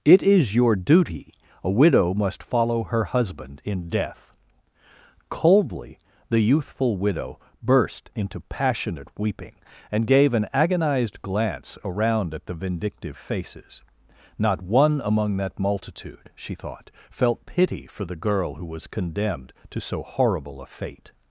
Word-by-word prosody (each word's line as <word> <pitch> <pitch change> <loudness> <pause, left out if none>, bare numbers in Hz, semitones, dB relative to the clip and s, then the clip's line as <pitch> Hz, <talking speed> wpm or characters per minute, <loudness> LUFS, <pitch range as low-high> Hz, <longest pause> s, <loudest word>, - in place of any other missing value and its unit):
"It 185 +5 +9
is 175 - +5
your 120 -2 +5
duty! 155 - +3 0.3
A 90 - -1
widow 100 - +5
must 100 -2 -2
follow 115 -1 0
her 115 -1 0
husband 90 - -3
in 95 -4 -4
death," - - -4 1.0
coldly. 170 - +2 0.3
The 115 - +3
youthful 130 -1 +1
widow 100 -2 -3 0.2
burst - - +2
into 100 -2 -5
passionate - - -3
weeping, 105 -1 -5 0.3
and 110 +1 0
gave 135 +1 +6
an 110 -2 +1
agonized 150 - +1
glance 100 -1 -3
around 105 -2 0
at 80 - -10
the 90 - -6
vindictive 95 +3 -6
faces; - - -8 0.6
not 90 - +1
one 140 +9 +4
among 105 -1 +1
that 95 -1 -5
multitude, 100 0 -5
she - - -8
thought, - - -12 0.2
felt 120 -2 0
pity 180 0 0
for 100 - -9
the 90 -1 -7
girl 95 +2 -1
who 85 +3 -9
was 80 -1 -9
condemned 90 - -4 0.2
to - - -6
so - - -5
horrible 75 - -2
a - - -13
fate. - - -11
105 Hz, 140 wpm, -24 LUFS, 90-125 Hz, 1.0 s, It